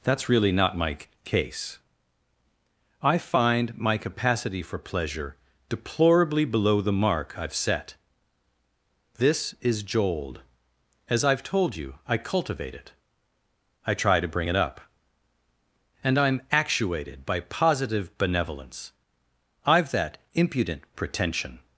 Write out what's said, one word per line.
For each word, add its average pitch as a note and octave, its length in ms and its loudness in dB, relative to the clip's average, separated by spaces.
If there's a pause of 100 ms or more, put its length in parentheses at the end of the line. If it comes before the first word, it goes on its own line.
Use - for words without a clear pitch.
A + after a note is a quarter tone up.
That's - 260 0
really A2 220 6
not F#2 260 2
my D#2+ 200 -2 (260)
case - 540 -4 (1300)
I D3+ 140 4
find A#2+ 600 0
my A2 200 0
capacity G#2 640 -2
for - 160 -8
pleasure D2+ 560 -4 (340)
deplorably D#3 760 2
below G#2 360 2
the G2+ 100 0
mark G2 480 0
I've D#2+ 160 -6
set. - 400 -4 (1200)
This C#3+ 440 0
is A2+ 200 0
jold, E2+ 600 -2 (680)
as A#2+ 140 2
I've C3+ 180 2
told F3+ 340 0
you, C#2+ 200 -10 (120)
I A#2+ 100 0
cultivate F#2 580 -4
it, - 160 -18 (920)
I G#2+ 100 0
try F#2+ 240 4
to E2+ 80 -2
bring E2 220 -2
it F2+ 100 0
up. D#2 240 0 (1200)
And C3 160 2
I'm C3+ 220 2 (100)
actuated E2 720 -2
by F2+ 160 -2
positive B2+ 800 0
benevolence; E2+ 720 -2 (760)
I've D#3+ 240 4
that E2+ 260 -2 (160)
impudent A#2+ 480 0 (140)
pretension. D#2 640 -4 (200)